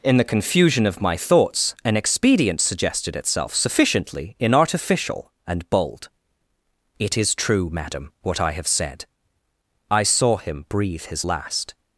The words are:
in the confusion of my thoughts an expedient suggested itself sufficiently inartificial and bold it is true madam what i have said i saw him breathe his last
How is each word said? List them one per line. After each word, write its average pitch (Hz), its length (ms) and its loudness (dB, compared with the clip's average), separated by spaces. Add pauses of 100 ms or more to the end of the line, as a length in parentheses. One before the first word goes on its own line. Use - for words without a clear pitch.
in 131 140 4
the 123 60 4
confusion 123 640 2
of 92 120 -2
my 90 160 0
thoughts - 600 2 (100)
an 110 100 2
expedient 120 640 2
suggested - 560 -2
itself - 380 -4
sufficiently - 840 0
inartificial 151 880 0 (180)
and 87 240 -4
bold 78 400 -2 (880)
it 104 200 -2
is 107 180 0
true 95 360 0
madam 76 400 -8 (100)
what 92 200 -4
i 80 120 0
have 78 140 -6
said - 380 -4 (840)
i 107 120 4
saw 117 340 2
him 73 320 -8
breathe 98 360 -2
his 80 200 -8
last - 520 -6 (220)